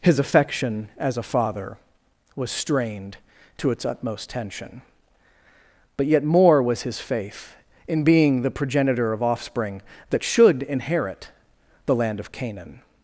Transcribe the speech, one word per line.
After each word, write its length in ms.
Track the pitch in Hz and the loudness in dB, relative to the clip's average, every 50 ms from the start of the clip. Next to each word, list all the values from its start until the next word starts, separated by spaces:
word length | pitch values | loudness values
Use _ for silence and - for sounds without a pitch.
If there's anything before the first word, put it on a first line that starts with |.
His 160 | - 180 151 | 4 4 2
affection 720 | 139 135 - - 156 139 - - - 143 120 107 110 107 101 - | 4 0 4 4 4 4 4 -4 -6 -4 -4 -4 -6 -8 -10 -10
as 180 | - 160 135 117 | -6 -4 -4 -4
a 80 | 120 110 | -4 -6
father 540 | - - 127 113 110 107 104 98 107 113 - _ _ _ _ _ _ _ _ _ _ _ | -2 0 0 0 0 -4 -8 -10 -12 -14 -16 _ _ _ _ _ _ _ _ _ _ _
was 160 | 143 127 - | -8 -8 -6
strained 680 | - - - - 151 135 120 113 104 101 95 98 98 - _ _ _ _ - _ _ | -6 -8 -4 -2 0 0 0 -4 -6 -10 -12 -14 -16 -18 _ _ _ _ -20 _ _
to 120 | - - 135 | -2 -2 -2
its 160 | 117 - - | -2 0 -4
utmost 460 | 123 123 - - 117 107 98 - - | -6 -6 -4 -6 -6 -6 -8 -12 -10
tension, 500 | - 131 110 98 - - 113 113 - 127 - _ _ _ _ _ _ _ _ _ _ _ _ _ _ _ _ _ _ _ _ _ _ - | -8 -8 -8 -8 -12 -14 -14 -16 -18 -20 -20 _ _ _ _ _ _ _ _ _ _ _ _ _ _ _ _ _ _ _ _ _ _ -4
but 80 | 143 | 0
yet 180 | 143 156 147 143 | 2 2 2 2
more 380 | 151 165 180 190 175 156 139 | 4 4 6 6 8 6 6
was 200 | 123 120 117 - | 4 2 -2 -2
his 160 | - 127 110 - | -4 -8 -8 -8
faith 560 | - - 131 113 98 101 - - - - - _ _ _ _ _ _ | -6 -4 -4 -4 -4 -8 -12 -16 -20 -20 -20 _ _ _ _ _ _
in 160 | - 165 156 | -4 -2 2
being 400 | 147 156 165 165 156 143 135 127 | 4 6 6 6 6 4 4 2
the 80 | 120 131 | 0 -2
progenitor 640 | 123 - 147 135 120 147 135 135 127 117 120 110 | -2 -4 -6 0 0 0 2 2 0 0 0 -2
of 100 | 110 107 | -2 0
offspring 600 | 120 120 117 110 - - _ 120 110 101 98 98 - - - - - _ | 0 0 -2 -2 -6 -8 _ -6 -6 -4 -8 -12 -16 -18 -20 -20 -6 _
that 160 | - - - | -2 -2 -2
should 380 | - - - 233 208 151 127 | 0 6 8 8 8 6 2
inherit 640 | - - 143 127 - 139 170 165 113 95 90 _ - - _ _ _ _ _ _ _ _ _ _ _ | -4 -4 -4 -6 -2 -2 -2 -2 -2 -4 -6 _ -18 -20 _ _ _ _ _ _ _ _ _ _ _
the 100 | - 131 | -2 0
land 220 | 117 117 110 107 98 | 0 0 -2 -2 -6
of 140 | 107 - | -8 -12
Canaan. 480 | - - 135 117 104 95 73 - 73 - _ _ _ _ | -10 -10 -10 -8 -8 -12 -16 -16 -20 -20 _ _ _ _